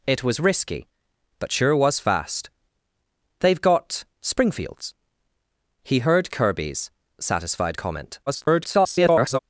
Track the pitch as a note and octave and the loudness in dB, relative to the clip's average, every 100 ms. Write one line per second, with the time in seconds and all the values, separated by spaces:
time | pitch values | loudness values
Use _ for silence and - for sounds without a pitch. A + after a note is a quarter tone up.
0 | - C3 B2+ A#2 F3+ F3+ - D#2+ - _ | -2 -2 0 0 0 0 -6 -8 -10 _
1 | _ _ _ _ - - E3 D3 C#3 C#3 | _ _ _ _ -6 0 2 4 2 2
2 | - F2+ D2+ - - _ _ _ _ _ | 0 -2 -4 -10 -12 _ _ _ _ _
3 | _ _ _ _ F#3 F#3 F#3 F3 _ - | _ _ _ _ 2 4 4 2 _ -12
4 | - _ - - A#3+ - E2+ - - _ | -12 _ -4 2 2 0 -10 -12 -16 _
5 | _ _ _ _ _ _ _ _ - C3 | _ _ _ _ _ _ _ _ -2 -2
6 | C3 F3 F#3 - A2 E2+ D2+ C#2 - _ | 2 0 0 0 0 0 -6 -8 -12 _
7 | _ _ - F2 E2+ - E2+ E2 F#2 D#2 | _ _ -4 -4 -4 -4 -4 -4 -8 -8
8 | - - - - - E3 - G3+ F#3+ - | -12 -10 -8 -4 0 0 2 0 2 2
9 | F3 D#3+ D3 C3 | 4 4 2 -2